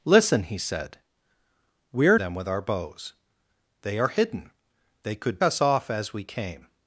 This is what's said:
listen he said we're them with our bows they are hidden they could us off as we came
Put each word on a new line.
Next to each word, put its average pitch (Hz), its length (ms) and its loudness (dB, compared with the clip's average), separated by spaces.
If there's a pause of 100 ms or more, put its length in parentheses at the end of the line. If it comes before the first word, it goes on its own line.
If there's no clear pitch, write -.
listen 165 380 6
he 92 140 -8
said 80 400 -8 (920)
we're 156 260 4
them 90 180 -2
with 92 140 -6
our 95 120 -2
bows 92 520 -6 (720)
they 104 140 -6
are 123 120 2
hidden 147 420 -2 (540)
they 107 100 -4
could 104 280 -4
us 165 200 0
off 143 280 0
as 107 220 -4
we 104 120 -10
came 90 440 -10 (180)